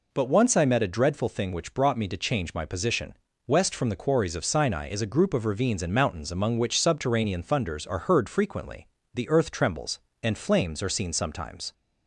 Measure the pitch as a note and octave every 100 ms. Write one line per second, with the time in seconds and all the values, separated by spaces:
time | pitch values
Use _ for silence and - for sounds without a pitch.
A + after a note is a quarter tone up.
0 | _ - B2+ E3+ B3 F#3 C#3 A#2+ G2+ F2
1 | C3+ C#3+ A#2 - F#2+ F2 - - C#3 B2
2 | G2 G2 - A#2 E2 E2+ D#2 F2+ A2+ -
3 | - - _ _ - D3+ F#3+ - B2 F#2+
4 | - C3+ F#2+ D#2+ - D3+ C#3+ D#2+ C#2+ G2+
5 | A2 B2+ F#3+ B2+ A2 G2 C3 F#2+ E2+ G#2+
6 | C#3 F2 D2 F2+ G#2 A#2 A#2 - E3+ D#3
7 | C3 A2+ G#2+ F2 - D3 F#2 D2+ - F2+
8 | - E3+ G2 - G#3 G2 - A1+ _ _
9 | _ - A#2+ D#3 D#3 - B2 D2+ A1+ -
10 | _ _ A2+ G#2 - G3+ F2+ D#2 F#2+ -
11 | F2+ - E2 - C2 - - _ _ _